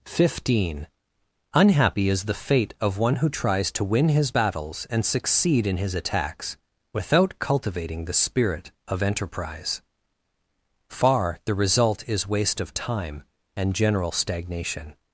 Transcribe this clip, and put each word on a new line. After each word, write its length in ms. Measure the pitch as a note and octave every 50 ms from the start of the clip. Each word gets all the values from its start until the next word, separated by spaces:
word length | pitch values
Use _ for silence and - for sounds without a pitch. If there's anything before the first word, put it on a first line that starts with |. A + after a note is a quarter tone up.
| _
Fifteen, 800 | - - - F3 E3 - - - - B2 A2 F#2+ E2+ D#2 D2 D2+ - _ _ _ _ _ _ _ _ _ _ _ _ -
Unhappy 560 | D3+ F#3+ G#3 F#3 D3 B2+ F#2 - G2+ G2 G2
is 160 | G2 F#2 G2
the 80 | G#2 G2+
fate 400 | - - - C#3 C3 A2 - - _
of 160 | G#2+ G#2 F#2+
one 200 | G2+ A2+ A#2+ C3+
who 120 | A#2+ D3+ D3+
tries 420 | - - - A2 F#2+ G2 G2 -
to 120 | - - G#2
win 260 | F#2+ G#2+ A#2+ D3+ D#3+
his 220 | D3 D3 D3 B2+
battles 580 | - B2+ A2 G2+ - E2 D2+ D#2 - - - -
and 160 | A#2 A2+ G#2+
succeed 640 | - - - - - - - - F3 D3+ A#2+ G#2
in 100 | G2+ F#2
his 180 | F2 G2+ F#2+ F2+
attacks 640 | F2 - - - F#2 D2+ D#2 - - - - - _ _ _ _ _ _ _ -
without 440 | A2 G2+ - D3 E3+ F#3+ F#3+ - _
cultivating 680 | - - C#3 C3+ - G#2+ F2 F2 E2 D#2+ E2+ E2 E2
the 80 | E2+ F2+
spirit 580 | - - - _ C3 A#2+ G2+ E2 E2 - - _ _ _
of 160 | - G2 F#2 G2+
enterprise; 800 | G2+ G2+ - G2+ E2+ - - E2 D#2+ D#2+ D#2 - - - - _ _ _ _ _ _ _ _ _ _ _ _ _ _ _ _ _ _ _ _ _
far 520 | _ - - B2+ C3 C3+ A#2+ F#2+ E2+ E2 - _
the 80 | - G#2
result 540 | F#2+ G2+ F#2+ - B2 A#2+ A2 G#2 - -
is 200 | - A2 G2 -
waste 340 | G2 G#2 G#2 G#2+ - - -
of 120 | F#2 - -
time 500 | - - - A#2+ G#2+ F2+ D#2 D2 D2+ - _ _ _ _ _ _
and 200 | G2+ F#2+ F#2+ F#2
general 360 | - A2 G#2+ G#2+ G2 F2 E2
stagnation. 840 | - - - - F2+ E2+ F2 F2 F2 E2+ E2 - - F2 D2+ D2+ D2+ _ _ _